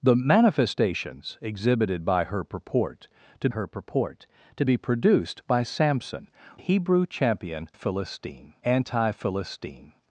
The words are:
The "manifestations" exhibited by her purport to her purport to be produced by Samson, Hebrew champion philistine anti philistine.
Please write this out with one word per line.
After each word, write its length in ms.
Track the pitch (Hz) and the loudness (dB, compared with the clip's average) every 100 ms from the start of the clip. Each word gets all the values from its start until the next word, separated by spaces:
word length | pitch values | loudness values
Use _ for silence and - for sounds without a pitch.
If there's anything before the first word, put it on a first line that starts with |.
The 120 | 131 | 4
"manifestations" 1200 | 120 131 196 233 156 120 - 107 85 - 67 - - | 2 4 6 6 4 0 2 0 0 -8 -12 -16 -10
exhibited 600 | 110 101 113 123 101 90 | -8 -2 2 2 2 0
by 200 | 82 90 | 0 0
her 200 | 85 101 | 0 -4
purport 640 | - - - 127 85 64 - _ - _ | -6 -10 -2 0 0 -6 -20 _ -20 _
to 120 | 135 | -4
her 180 | 113 98 | -4 -8
purport 600 | 104 - 139 90 - - _ _ - | -10 -6 -4 -4 -8 -20 _ _ -2
to 120 | 131 | 0
be 100 | 123 | 0
produced 720 | - 120 185 170 87 - - | 0 2 4 4 2 -10 0
by 140 | 123 | 0
Samson, 640 | 120 - 151 135 - - - _ - | 0 0 0 0 -4 -12 -12 _ -20
Hebrew 520 | - - 196 175 180 180 | -10 0 0 2 2 0
champion 640 | - 127 107 90 80 80 | 0 0 0 -4 -8 -8
philistine 840 | _ 110 95 92 - 78 67 - _ | _ -4 -4 -6 -10 -12 -14 -20 _
anti 460 | 123 127 127 120 113 | 0 0 0 -2 -2
philistine. 840 | 107 104 95 95 - 78 67 73 _ _ | -2 -4 -4 -6 -10 -14 -14 -20 _ _